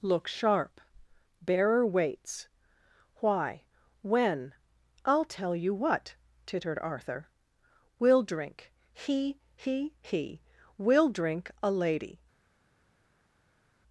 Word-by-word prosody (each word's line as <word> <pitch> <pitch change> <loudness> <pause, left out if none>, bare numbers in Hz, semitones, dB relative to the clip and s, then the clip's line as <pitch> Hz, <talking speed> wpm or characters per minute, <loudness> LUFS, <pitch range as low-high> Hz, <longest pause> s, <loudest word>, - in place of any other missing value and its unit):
'Look 180 -4 +1
sharp. 215 -3 +1 0.6
Bearer 200 +7 +4
waits.' 205 - -1 0.7
'Why, 210 -4 0 0.4
when, 200 - +1 0.5
I'll 290 +4 +5
tell 185 - -4
you 185 +4 0
what,' 295 +11 0 0.3
tittered 175 -5 -4
Arthur, 160 - -7 0.7
'we'll 255 +1 +8
drink 165 -8 -8 0.2
he, 280 0 -2 0.2
he, 275 +3 -3
he! - - -5 0.4
we'll 260 +9 +6
drink 170 -5 -3
a 205 - +2
lady. 170 - -1
200 Hz, 90 wpm, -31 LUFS, 175-260 Hz, 0.7 s, we'll